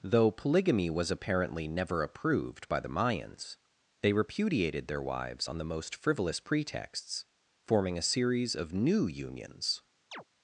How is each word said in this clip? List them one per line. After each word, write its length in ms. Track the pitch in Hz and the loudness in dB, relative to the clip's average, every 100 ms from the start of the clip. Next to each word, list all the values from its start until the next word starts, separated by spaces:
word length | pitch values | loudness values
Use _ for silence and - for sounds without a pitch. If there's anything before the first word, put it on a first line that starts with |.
Though 280 | 98 117 113 | 4 6 6
polygamy 580 | - 139 170 185 113 87 | 4 2 4 4 4 2
was 220 | 80 87 | 0 0
apparently 560 | 90 - 92 80 78 78 | -2 0 0 2 -2 -2
never 340 | 82 92 85 | -2 -2 -2
approved 680 | 73 - 156 120 62 - - | -2 -2 0 0 0 -8 -2
by 120 | 73 | -2
the 100 | 64 | 0
Mayans, 680 | 76 120 92 53 - - - _ _ _ _ | 0 0 0 -6 -14 -14 -16 _ _ _ _
they 120 | 104 | 4
repudiated 760 | 104 107 - 214 139 80 71 67 | 4 0 0 0 2 2 0 -4
their 140 | 73 | -4
wives 460 | 67 64 64 62 - | -2 -4 -6 -6 -6
on 120 | 80 | -6
the 80 | 80 | -4
most 280 | 80 - | -6 -6
frivolous 460 | - - 143 87 85 | -2 0 2 0 -2
pretexts, 880 | - 151 147 - - - - - - _ _ _ - | -2 -2 -2 -8 -8 -12 -10 -12 -12 _ _ _ 2
forming 320 | 110 92 87 | 2 4 0
a 100 | - | 0
series 480 | - 123 123 123 - | 0 2 0 0 -4
of 160 | 82 | -2
new 360 | 92 131 214 113 | 0 2 2 0
unions. 760 | 69 65 64 50 - - - _ _ _ - - _ | -4 -8 -8 -12 -8 -6 -6 _ _ _ -16 -16 _